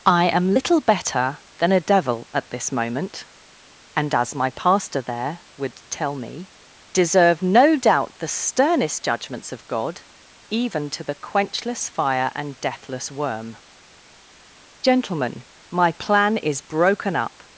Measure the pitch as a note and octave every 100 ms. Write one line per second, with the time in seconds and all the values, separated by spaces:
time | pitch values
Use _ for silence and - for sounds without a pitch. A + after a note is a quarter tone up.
0 | G3+ F3 F3+ F3 F#3 G#3+ - E4+ A#3+ G3
1 | - B2 C3 D3 - - E3+ F#3+ E3 G3
2 | C3 A2+ - C#3+ - B2 - B2+ A#2 A#2+
3 | F#3+ - - - - - - - - -
4 | D3 C#3 B2 C#3+ C3 - F3+ G3+ - C#3
5 | B2 A#2+ C3 F3 - - C3+ - - -
6 | D3 C#3+ A#2 C3 F#3+ - - - - -
7 | E3+ F#3+ E3+ E3 F#3 G#3+ D4 D#4 B3 D3+
8 | - - D#3 - - - C#4+ E4 D#3 -
9 | - A#2+ - B2+ - B2+ - A#2+ B2+ F3
10 | - - - - - A3 A#3+ D#3+ D3 -
11 | D#3+ C#3+ - G3+ G3 - A#3 A#3+ - -
12 | C#3+ C3 C3 - D3 C3+ C#3 - - B2+
13 | - C#3 C#3+ A2+ A2+ G#2+ - - - -
14 | - - - - - - - - B3+ B3+
15 | A#3+ E3 A#2+ - - - - F3 F3 -
16 | - G3+ G#3 A3 - C#3 - D#3 F3+ G3+
17 | G3+ D3 A2+ - -